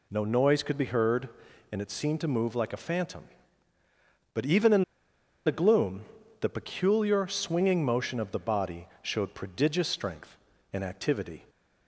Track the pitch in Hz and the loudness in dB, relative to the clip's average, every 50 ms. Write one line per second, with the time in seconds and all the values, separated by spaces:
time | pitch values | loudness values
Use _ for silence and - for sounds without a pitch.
0 | _ _ 101 107 104 107 113 123 135 143 147 143 - - 143 139 135 107 107 120 | _ _ -4 -2 -2 0 2 4 4 4 4 2 2 -4 -2 -2 -2 0 2 2
1 | 113 113 120 123 123 123 - - - - - - _ _ - 95 104 - - - | 2 4 2 0 -2 -6 -14 -20 -20 -20 -20 -20 _ _ -6 -6 -6 -6 -6 -4
2 | - 151 156 160 165 156 131 117 117 117 107 120 110 - - - - - 170 180 | -2 -2 -2 -2 -2 0 0 0 0 0 0 -2 -2 -2 -4 -10 -6 -4 -4 -4
3 | 175 - - 76 - - - _ _ _ _ _ _ _ _ _ _ _ _ _ | -4 -6 -8 -16 -16 -18 -20 _ _ _ _ _ _ _ _ _ _ _ _ _
4 | _ _ _ _ _ _ _ 113 117 143 165 208 214 226 214 196 185 _ _ _ | _ _ _ _ _ _ _ -6 0 2 2 4 6 6 6 6 4 _ _ _
5 | _ _ _ _ _ _ _ _ _ - - - 165 208 226 185 113 95 92 101 | _ _ _ _ _ _ _ _ _ -2 0 4 4 4 6 4 2 0 -4 -10
6 | 107 - - - - - - _ - - - 143 - - - - 185 190 208 220 | -14 -16 -20 -20 -20 -20 -8 _ -4 -2 -2 -4 -10 -10 -6 0 2 2 4 4
7 | 214 208 208 202 190 180 - - - - 165 175 185 190 185 175 151 127 117 127 | 2 2 0 0 0 -4 -6 -6 -4 -2 0 2 2 2 2 2 2 2 2 0
8 | 123 - 131 120 107 98 - 98 87 113 107 101 95 87 85 85 87 - - - | 0 -2 -4 -4 -4 -2 -4 -4 -2 0 0 0 0 -2 -6 -10 -12 -16 -20 -12
9 | - - - 110 101 95 - - 98 95 87 85 139 156 147 175 165 - - - | -10 -4 -2 -2 -2 -2 -4 -12 -12 -10 -2 0 0 0 2 0 -2 -2 -4 -4
10 | - 98 80 71 - - - _ _ _ _ _ _ _ - 98 98 92 90 - | -4 -6 -6 -8 -16 -20 -20 _ _ _ _ _ _ _ -6 -6 -6 -6 -8 -4
11 | - - 139 107 95 - 80 - - - _ _ _ _ _ _ _ | -2 -2 -2 -2 -4 -8 -10 -14 -16 -20 _ _ _ _ _ _ _